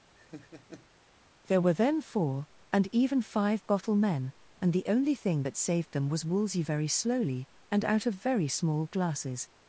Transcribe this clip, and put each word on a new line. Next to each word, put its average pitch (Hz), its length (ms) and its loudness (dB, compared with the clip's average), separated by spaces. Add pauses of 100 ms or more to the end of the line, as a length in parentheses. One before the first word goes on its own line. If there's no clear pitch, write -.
(1400)
There 190 160 2
were 175 120 4
then 277 280 2
four, 147 460 -2 (260)
and 196 200 4
even 254 280 2
five 202 460 -2
bottle 208 300 0
men; 156 360 0 (280)
and 180 120 2
the 185 160 0
only 269 260 2
thing 160 300 0
that 131 160 -4
saved 170 340 -2
them 139 160 0
was 160 180 -2
woolsey 190 360 0
very 151 280 -2
slowly, 165 600 -2 (220)
and 208 140 2
out 214 220 0
of 214 80 0
very 190 340 0
small 156 380 0
glasses. 151 600 -4 (200)